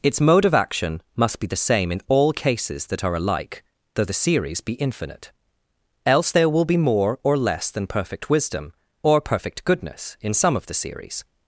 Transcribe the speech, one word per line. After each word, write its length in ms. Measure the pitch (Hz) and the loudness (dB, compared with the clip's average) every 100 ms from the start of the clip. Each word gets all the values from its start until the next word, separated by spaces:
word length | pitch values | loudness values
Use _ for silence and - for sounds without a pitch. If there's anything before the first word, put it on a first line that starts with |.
Its 160 | 143 - | -2 2
mode 260 | 151 180 | 4 6
of 80 | 196 | 4
action 460 | 143 95 - 85 80 _ | 2 0 -4 -4 -6 _
must 240 | - 117 - | -2 -2 -2
be 80 | 101 | -6
the 160 | 98 | -4
same 280 | - 113 90 | 0 0 0
in 100 | 90 - | -4 0
all 260 | 135 147 | 2 2
cases 540 | 147 147 117 - 73 - | 0 -2 -2 -6 -8 -8
that 160 | 92 | -4
are 120 | 92 | -2
alike, 480 | 85 95 82 76 - _ _ _ | -2 -2 -2 -6 -16 _ _ _
though 120 | - | -4
the 80 | 98 | -4
series 460 | 98 170 156 73 82 | -2 0 0 -2 -6
be 140 | - | -8
infinite, 580 | 123 139 - 71 - - _ _ _ _ _ _ _ - | -4 -4 -4 -12 -12 -20 _ _ _ _ _ _ _ 2
else 240 | 139 170 | 2 4
there 200 | 175 165 | 2 4
will 140 | 156 | 2
be 140 | 165 170 | 2 2
more 420 | 147 104 98 131 | 2 2 0 0
or 160 | 139 143 | 0 2
less 320 | 117 82 - | 0 -2 -6
than 160 | 107 | -6
perfect 440 | 98 107 92 98 - | -4 -4 -4 -10 0
wisdom 420 | 151 - 73 76 _ _ _ | 0 0 -8 -10 _ _ _
or 160 | 151 151 | 2 2
perfect 460 | - 107 - - | 2 -4 -4 -6
goodness 500 | - 180 80 - - - | -2 -2 -2 -12 -16 -8
in 120 | 107 | -4
some 220 | 104 175 | 0 2
of 120 | 117 - | 0 -4
the 60 | |
series. 520 | 80 - - - - - _ | -8 -8 -10 -12 -14 -16 _